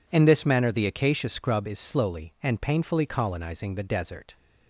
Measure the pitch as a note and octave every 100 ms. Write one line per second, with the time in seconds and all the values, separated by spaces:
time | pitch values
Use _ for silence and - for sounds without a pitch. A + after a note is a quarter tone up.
0 | _ E3+ D#3 D3+ D3 B2+ A#2+ A2 G2+ -
1 | C#3 D3 B2+ - - G#2+ G2+ G2+ - D3
2 | G#2 E2+ D#2+ _ C#3 A2+ - D#3 - E3
3 | D3+ - A2 F2 E2 - G2+ F#2+ G2 G2
4 | - F2+ - - _ _